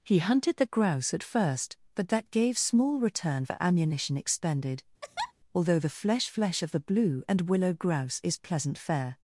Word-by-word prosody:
He 200 Hz, -, +4 dB
hunted 260 Hz, -, +2 dB
the 270 Hz, -, +4 dB
grouse 190 Hz, -, +1 dB
at -, -, -3 dB
first, 155 Hz, -, -1 dB, 0.2 s
but 200 Hz, -4 st, -3 dB
that 220 Hz, 0 st, 0 dB
gave 235 Hz, +1 st, +2 dB
small 270 Hz, +6 st, +3 dB
return 160 Hz, -, -1 dB
for 130 Hz, -, -5 dB
ammunition 155 Hz, -5 st, +1 dB
expended, 140 Hz, -3 st, -1 dB, 0.7 s
although 175 Hz, -1 st, +3 dB
the 155 Hz, 0 st, -1 dB
flesh 220 Hz, -, 0 dB
flesh 190 Hz, -6 st, -1 dB
of 165 Hz, -, -6 dB
the 165 Hz, -3 st, -1 dB
blue 190 Hz, -, +1 dB
and 185 Hz, -3 st, +1 dB
willow 185 Hz, -1 st, +2 dB
grouse 155 Hz, -7 st, -2 dB
is 170 Hz, -, -1 dB
pleasant 150 Hz, -5 st, -3 dB
fare. 130 Hz, -5 st, -3 dB
175 Hz, 175 wpm, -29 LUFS, 145-220 Hz, 0.7 s, He